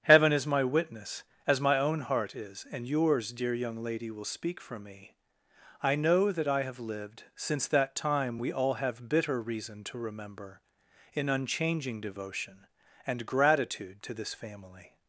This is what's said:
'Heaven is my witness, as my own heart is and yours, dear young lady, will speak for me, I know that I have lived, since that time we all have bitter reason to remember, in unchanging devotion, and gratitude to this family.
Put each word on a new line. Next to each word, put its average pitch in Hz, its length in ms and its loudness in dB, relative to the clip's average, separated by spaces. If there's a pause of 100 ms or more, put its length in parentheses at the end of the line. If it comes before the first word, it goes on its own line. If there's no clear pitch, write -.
'Heaven 151 300 10
is 143 140 0
my 143 160 2
witness, 127 600 -2 (220)
as 135 160 4
my 139 160 4
own 147 240 0
heart 120 340 -2
is 104 360 -10
and 123 160 -6
yours, 143 440 2
dear 123 220 -2
young 117 300 -4
lady, 117 260 -4
will 107 160 -8
speak - 340 -6
for 113 200 -12
me, 98 360 -18 (680)
I 139 120 4
know 175 360 4
that 165 160 -2
I 139 140 2
have 127 180 -6
lived, 107 440 -8 (120)
since - 320 -2
that 139 280 2
time 139 440 0
we 123 140 -4
all 135 220 0
have 120 340 -4
bitter 147 340 2
reason 107 420 -6
to - 140 -10
remember, 104 600 -10 (540)
in 143 160 0
unchanging 135 720 -2
devotion, 98 640 -8 (400)
and 120 200 -4
gratitude 131 760 2
to 123 120 -10
this 107 200 -6
family. 95 580 -14 (160)